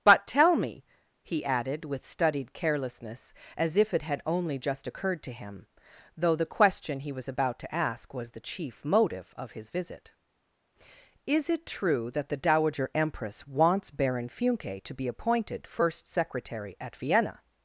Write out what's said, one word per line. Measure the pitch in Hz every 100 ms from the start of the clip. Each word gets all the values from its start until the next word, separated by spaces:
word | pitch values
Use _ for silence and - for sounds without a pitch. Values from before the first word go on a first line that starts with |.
"But | - 196
tell | - 277 330
me," | 302 135 76 _ _ _ _
he | - 160
added | - 127 120 151
with | 156 135
studied | - - 165 143 127
carelessness | - 165 147 131 - 113 117 - - - -
as | 165
if | 170 214
it | 160
had | 151 143
only | - 180 170 139
just | 139 135 -
occurred | - 190 170
to | -
him, | 113 101 98 - _ _ - - -
though | 170 160
the |
question | 165 - 202 - - 135
he | 143
was | 131 127
about | 131 131 117
to | -
ask | 165 143 117 -
was | 131 117
the | 113
chief | - - 147 -
motive | 147 202 220 92 - -
of | 123
his | 117 107
visit, | 180 170 82 - _ _ _ _ _ _ _ - - _ _ -
"is | 302 294
it | 330 -
true | - 185 135 117
that | 147 139
the | 139
Dowager | 170 156 156 139 131
Empress | 156 156 - 110 - -
wants | 135 165 196 -
Baron | 143 135 127 120
Funke | - 247 233 123 98
to | -
be | 131 127
appointed | - 226 233 214 101 -
first | - 170 - -
secretary | 180 160 127 - 113 104 -
at | 127
Vienna? | - 131 202 160 - _ _